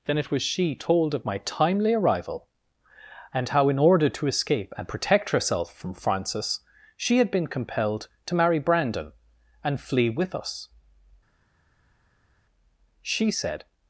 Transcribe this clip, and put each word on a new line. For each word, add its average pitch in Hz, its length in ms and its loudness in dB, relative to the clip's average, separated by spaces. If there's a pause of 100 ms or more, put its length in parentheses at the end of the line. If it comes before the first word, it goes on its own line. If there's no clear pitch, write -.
Then 147 120 0
it 147 140 -2
was 139 100 2
she 175 340 0
told 165 380 2
of 131 120 -6
my 101 140 -2
timely 202 540 0
arrival, 151 540 0 (840)
and 127 160 -2
how, 139 200 4
in 139 80 0
order 156 320 6
to - 180 -4
escape 123 500 -2
and 90 100 -8
protect - 420 0
herself 92 440 0
from 92 200 -10
Francis, - 680 -4 (360)
she 240 220 2
had 240 120 2
been 175 160 0
compelled 113 600 -4 (180)
to 175 100 -4
marry 170 240 2
Brandon 127 540 0 (500)
and 143 160 -2
flee 123 300 0
with 165 240 -4
us. - 360 -10 (2250)
She 220 300 0
said - 340 -6 (240)